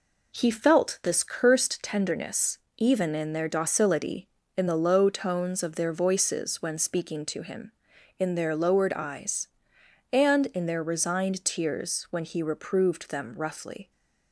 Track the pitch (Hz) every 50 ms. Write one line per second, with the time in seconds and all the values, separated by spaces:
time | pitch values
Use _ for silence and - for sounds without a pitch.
0 | _ _ _ _ _ _ - - - 240 220 - - 285 320 302 - - - -
1 | - 180 170 - - - - - - 247 254 254 - - - - - - - 208
2 | 196 180 160 147 - - - - - - - _ _ _ _ - 220 247 269 214
3 | 175 156 151 156 156 156 156 156 160 156 - 160 165 160 - - 160 160 165 151
4 | - - - - - _ _ _ _ _ _ - 185 175 165 160 165 170 185 190
5 | 196 196 196 - - 185 180 180 180 180 180 - - 160 160 - 170 165 160 165
6 | 180 185 190 196 - - - - - - - - - 160 156 156 - - - 180
7 | 170 - 165 151 147 - - - - - - - - 214 _ _ _ _ _ -
8 | - _ _ _ 190 180 175 170 165 160 156 156 170 175 190 196 190 185 - -
9 | 151 143 139 - - - - - - _ _ _ _ _ _ _ _ _ _ _
10 | _ _ - 254 285 285 285 285 277 - - 185 175 165 165 165 156 160 165 160
11 | - 170 175 185 190 190 190 185 _ - - - 165 156 139 - - - - -
12 | - - - 170 160 - - 175 160 156 151 - - - - 190 190 180 165 -
13 | - - - 143 131 113 - - 156 156 - - - - - - 196 _ _ _
14 | _ _ _ _ _ _